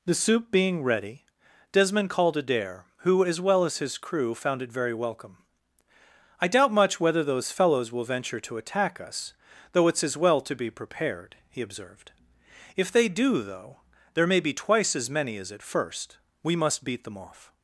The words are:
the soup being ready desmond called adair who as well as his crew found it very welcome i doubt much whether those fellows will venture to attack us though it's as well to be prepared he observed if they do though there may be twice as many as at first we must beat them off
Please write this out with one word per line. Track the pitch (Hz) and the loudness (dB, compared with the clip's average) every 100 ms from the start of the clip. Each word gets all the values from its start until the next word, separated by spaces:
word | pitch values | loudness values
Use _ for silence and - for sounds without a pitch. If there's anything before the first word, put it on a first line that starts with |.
| - | 0
the | |
soup | 160 - 226 233 | 0 4 2 2
being | 185 185 175 | 2 2 0
ready | 127 110 101 139 _ _ _ _ _ | 0 -2 -4 -16 _ _ _ _ _
desmond | 196 196 208 190 | 2 2 0 -2
called | - 175 | 2 2
adair | 151 131 120 95 92 _ _ | 2 -2 -2 -2 -10 _ _
who | 175 185 | 0 2
as | 180 165 | 2 0
well | 185 190 | 2 2
as | 170 - | 2 -2
his | 135 - | -6 -8
crew | - 165 120 | -6 -2 -2
found | 117 143 131 | -2 -4 -4
it | 127 | -6
very | 120 123 | -4 -4
welcome | 113 117 110 107 90 _ _ _ _ _ _ _ _ _ _ | -4 -6 -8 -18 -20 _ _ _ _ _ _ _ _ _ _
i | 180 | 0
doubt | 247 269 | 4 4
much | 208 190 - | 4 2 4
whether | 165 160 | 2 2
those | 143 127 - | 0 -2 -4
fellows | - 180 135 113 | 2 4 4 0
will | 120 117 | -6 -4
venture | 127 123 113 | -4 -4 -8
to | - 113 | -8 -12
attack | - 196 190 - | -6 -2 -2 -4
us | - - - _ _ - - | -12 -12 -12 _ _ -20 -2
though | 175 170 | 4 4
it's | 160 | 4
as | 156 139 | -4 2
well | 175 147 | 4 2
to | - 127 | 0 -6
be | 117 | -6
prepared | - 113 - 156 90 90 - _ | -8 -14 -6 -4 -6 -14 -20 _
he | - | -10
observed | 107 104 92 101 - _ _ _ _ - - - | -10 -10 -16 -20 -20 _ _ _ _ -20 -10 -4
if | 180 | 2
they | 233 233 | 2 2
do | 175 269 180 | 2 2 2
though | 101 95 110 - _ _ _ | -2 -10 -14 -20 _ _ _
there | 160 170 | 0 4
may | 185 | 4
be | 151 | 2
twice | 131 - 220 196 147 | -4 2 2 4 -2
as | 117 | -2
many | 151 135 107 | -4 -4 -6
as | 95 | -10
at | 104 | -14
first | - 165 87 - - - _ _ | -4 -4 -4 -8 -14 -18 _ _
we | 160 170 | -4 0
must | 156 - | 0 -2
beat | 135 120 | -6 -8
them | - 98 | -10 -14
off | 90 - - _ | -16 -20 -20 _